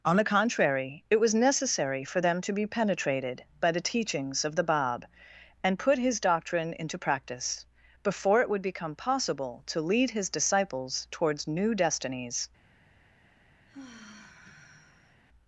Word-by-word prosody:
On 165 - +4
the 215 0 +4
contrary, 150 - +2
it 220 - +7
was 225 -1 +4
necessary 240 - +3
for 180 +6 -2
them 175 -1 +2
to 205 - -3
be 210 +1 -1
penetrated 150 - -1 0.2
by 170 0 +3
the 175 0 -2
teachings 145 - -1
of 150 0 -4
the 180 - +2
Bab, 145 -7 0 0.6
and 190 0 +2
put 275 +8 +3
his 250 -3 0
doctrine 170 -2 +1
into 165 +2 -7
practice, 125 - -3 0.4
before 200 +2 +3
it - - +3
would 205 -1 -1
become 175 -5 -6
possible 150 - -2
to 165 - -3
lead 230 +10 +2
his 205 -5 -2
disciples 150 -6 0
towards 155 -2 -2
new 200 +9 0
destinies. 130 - -1
175 Hz, 135 wpm, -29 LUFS, 140-210 Hz, 0.6 s, it